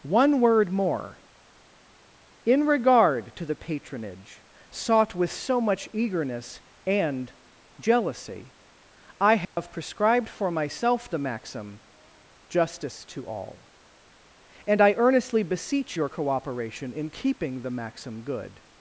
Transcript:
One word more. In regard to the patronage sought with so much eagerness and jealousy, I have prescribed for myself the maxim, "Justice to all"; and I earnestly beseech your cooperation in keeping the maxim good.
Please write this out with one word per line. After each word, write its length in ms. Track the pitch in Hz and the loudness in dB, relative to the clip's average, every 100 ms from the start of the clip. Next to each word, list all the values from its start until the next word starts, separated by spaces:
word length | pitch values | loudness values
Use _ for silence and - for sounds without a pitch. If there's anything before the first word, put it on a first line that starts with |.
One 400 | 139 208 285 285 | 2 4 6 6
word 300 | 233 226 196 | 6 4 2
more. 480 | 190 190 120 98 - - _ _ _ _ _ _ _ _ _ _ _ | 2 0 0 -6 -14 -20 _ _ _ _ _ _ _ _ _ _ _
In 220 | 220 269 | 2 4
regard 720 | 302 294 240 247 185 131 107 | 4 4 6 6 6 2 -4
to 100 | - | -10
the 100 | 151 | -6
patronage 880 | 151 - 147 - 127 110 92 98 - - - - | -6 -4 -6 -6 -10 -8 -12 -18 -20 -20 -20 -18
sought 420 | - - 220 220 | -10 2 4 2
with 180 | 180 175 | 0 -2
so 300 | - - 254 | -2 -2 0
much 260 | 220 190 - | 2 -2 -4
eagerness 680 | 214 214 180 139 120 - - - _ - | -4 -2 -2 -2 -6 -10 -18 -20 _ -2
and 460 | 202 160 131 127 - - _ _ - | 0 0 -2 -8 -14 -20 _ _ -6
jealousy, 720 | 214 240 185 123 - 98 131 _ _ _ _ _ - - | 2 2 0 -6 -12 -14 -16 _ _ _ _ _ -20 2
I 160 | 202 | 4
have 360 | 220 160 - - | 4 0 -6 -6
prescribed 560 | - - - 214 247 220 | -12 -12 0 2 2 -2
for 220 | - 190 | -4 -2
myself 580 | 165 151 - 240 240 - | -2 -4 -2 0 0 -2
the 120 | 156 | -6
maxim, 640 | 139 113 - 120 104 104 _ _ - _ _ _ _ | -4 -6 -10 -12 -12 -16 _ _ -20 _ _ _ _
"Justice 560 | 175 165 - 139 - | 0 0 -2 -10 -10
to 220 | - - 113 | -14 -14 -10
all"; 420 | 107 92 - - _ _ _ _ _ _ _ _ - | -10 -10 -14 -20 _ _ _ _ _ _ _ _ -12
and 160 | - 208 | -2 6
I 140 | 208 | 6
earnestly 480 | 208 240 262 - 220 | 6 4 4 2 -2
beseech 560 | 175 180 - 277 - 170 | 0 -4 -2 -4 -4 -4
your 120 | 143 | -4
cooperation 840 | - 143 135 143 123 113 - 131 | -2 -2 -2 -4 -6 -6 -8 -8
in 160 | 131 151 | -8 -8
keeping 540 | - 269 262 131 127 | -4 -4 -2 -6 -6
the 80 | 123 | -6
maxim 500 | 123 117 - 131 113 | -6 -8 -12 -12 -10
good. 400 | 123 123 98 98 _ _ | -8 -8 -8 -16 _ _